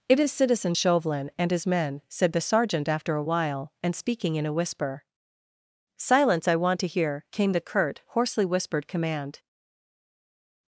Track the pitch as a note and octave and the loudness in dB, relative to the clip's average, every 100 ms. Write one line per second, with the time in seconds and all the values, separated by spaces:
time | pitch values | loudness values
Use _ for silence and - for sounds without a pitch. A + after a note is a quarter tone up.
0 | - C4+ D4 - C4 A#3 F3 E3+ F#3 F3 | 4 4 4 2 2 2 0 0 2 2
1 | D#3+ D3 C#3 - E3+ F3 F#3 F3+ D3+ C#3 | 0 -4 -6 -4 -2 0 0 -2 -2 -6
2 | _ - E3+ E3+ - A3 A#3 D#3+ D3 D#3 | _ -2 0 0 0 0 2 -2 -2 -2
3 | - D3+ D3 E3+ D#3 C#3 D3 _ F3 F3 | -2 -2 0 -2 -2 -4 -8 _ -4 -2
4 | - A#3 E3+ D#3 D3+ D3+ F3 - C#3 C3+ | -4 -2 -2 0 -2 -2 -4 -4 -4 -4
5 | _ _ _ _ _ _ _ _ _ _ | _ _ _ _ _ _ _ _ _ _
6 | - C4 C#4 E3 F3+ E3 F3+ F#3 F3 F#3 | 2 4 4 2 2 2 2 0 -2 -2
7 | D#3+ C#3+ _ - G3+ F3+ - G#3 D#3 - | -2 -4 _ 0 2 0 0 0 0 -4
8 | _ A3+ A#3+ - F#3+ F3+ - D3+ - E3+ | _ -2 0 0 0 0 0 -4 -2 -4
9 | D#3+ D3+ C#3+ - _ _ _ _ _ _ | -2 -4 -6 -12 _ _ _ _ _ _
10 | _ _ _ _ _ _ _ | _ _ _ _ _ _ _